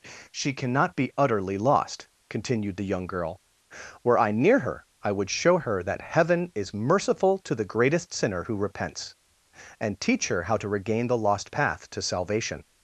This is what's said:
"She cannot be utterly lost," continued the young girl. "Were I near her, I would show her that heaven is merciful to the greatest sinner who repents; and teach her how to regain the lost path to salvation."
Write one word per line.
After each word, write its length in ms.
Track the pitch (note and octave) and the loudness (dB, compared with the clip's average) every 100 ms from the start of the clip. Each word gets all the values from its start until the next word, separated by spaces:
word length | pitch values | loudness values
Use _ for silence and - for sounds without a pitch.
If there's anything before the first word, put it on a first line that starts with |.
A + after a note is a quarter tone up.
| - - - | -20 -20 -16
"She 200 | - D3+ | -4 -4
cannot 420 | C3+ B2+ C3 F3 | -2 -2 2 0
be 160 | - - | 0 -2
utterly 440 | - C3+ G#2+ F#2+ G2 | 2 2 2 0 0
lost," 500 | A#2 B2+ - - - _ _ | 2 2 0 -10 -16 _ _
continued 500 | A#2 - A#2 G2+ F#2+ | -8 -2 -2 -2 -4
the 60 | |
young 220 | G2 F#2 | -4 -4
girl. 340 | F#2 F#2+ E2 E2 _ _ _ - - - | -4 -4 -6 -8 _ _ _ -18 -18 -2
"Were 140 | A#2+ A#2 | 4 6
I 140 | A2 | 4
near 260 | G#2+ D#3+ B3+ | 4 4 4
her, 260 | B2 B1+ _ _ | 2 -8 _ _
I 80 | G#2+ | -4
would 180 | G2+ G2+ | -2 -2
show 300 | - E3 F3+ | 2 2 2
her 240 | B2+ G2 | 0 -2
that 180 | F2+ F#2 | -2 -6
heaven 500 | - D#3 E3 F3 F3 | 0 2 2 2 0
is 180 | - G2+ | -6 -6
merciful 640 | - A#2 G3 - - F#3+ F#3+ | -2 2 2 2 2 2 2
to 160 | - | -2
the 120 | A#2 | -4
greatest 460 | G#2+ A2 B2+ E3+ - | -2 2 4 2 -2
sinner 340 | - C3 F2+ | -4 -2 -2
who 120 | E2 | -4
repents; 600 | G#2 G2+ - F2 - - - _ _ _ - - - | -2 -4 -4 -8 -8 -14 -16 _ _ _ -20 -20 -4
and 220 | A2 G2 | -4 -2
teach 300 | - - - | 0 0 0
her 140 | G2 | -2
how 120 | E2+ | 0
to 140 | G#2+ G#2 | -2 0
regain 380 | G2+ G2 A2 A#2+ | -2 0 -2 0
the 100 | A#2+ | 2
lost 340 | G#2 G2+ - | 2 0 -2
path 380 | - C3+ D2+ - | 0 0 -2 -10
to 120 | - | -8
salvation." 640 | - F#2 F2+ G#2+ A2 D2+ - _ | -4 -4 -2 -2 -4 -10 -14 _